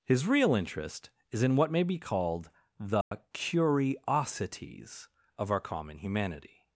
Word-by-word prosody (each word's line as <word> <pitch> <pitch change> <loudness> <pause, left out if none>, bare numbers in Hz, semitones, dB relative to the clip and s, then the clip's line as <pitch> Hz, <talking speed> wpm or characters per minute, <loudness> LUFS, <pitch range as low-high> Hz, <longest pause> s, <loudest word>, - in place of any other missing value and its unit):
His 130 +5 +3
real 265 - +6
interest 95 -6 -5 0.2
is 110 - 0
in 130 0 +5
what 155 +3 +4
may 170 +2 +4
be 180 0 -1
called 85 - -3 0.3
the 105 0 -2
curiosities 145 -5 -1 0.3
of - - -3
our - - +2
common 75 -1 -8
humanity. 95 -5 -5
125 Hz, 135 wpm, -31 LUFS, -, 0.3 s, real